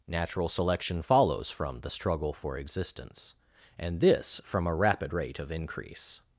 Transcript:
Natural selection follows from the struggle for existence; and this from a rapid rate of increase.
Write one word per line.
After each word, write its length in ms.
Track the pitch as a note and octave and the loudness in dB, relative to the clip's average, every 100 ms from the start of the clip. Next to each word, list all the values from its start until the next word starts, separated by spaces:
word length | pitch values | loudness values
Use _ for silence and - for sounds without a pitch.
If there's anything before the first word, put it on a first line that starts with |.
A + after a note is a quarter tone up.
| - | -2
Natural 420 | E2+ E2+ - E2+ | -2 0 -2 -2
selection 520 | - F2+ F2 - E2+ | 2 2 2 0 -4
follows 480 | - C3 G#2 B1 - | 6 6 6 2 -4
from 320 | - D2 B1 | -4 -6 -4
the 100 | C2+ | -8
struggle 440 | - G2 E2 D2+ | -4 0 0 -2
for 240 | - D2 C2+ | -4 -6 -6
existence; 760 | C#2 F#2 F2+ - - - - - _ _ - - | -6 -4 -4 -6 -12 -12 -14 -16 _ _ -20 -8
and 220 | F2 E2+ | -4 4
this 400 | F3+ - - - - | 6 6 2 -4 -2
from 200 | G2 F2 | 0 2
a 80 | |
rapid 380 | E2 G#2 G2+ D#2 | 4 4 4 0
rate 280 | E2+ C2+ C2+ | -2 -4 -6
of 120 | C#2+ | -6
increase. 720 | E2 D#2+ - - - - - _ | -6 -4 -8 -10 -10 -10 -10 _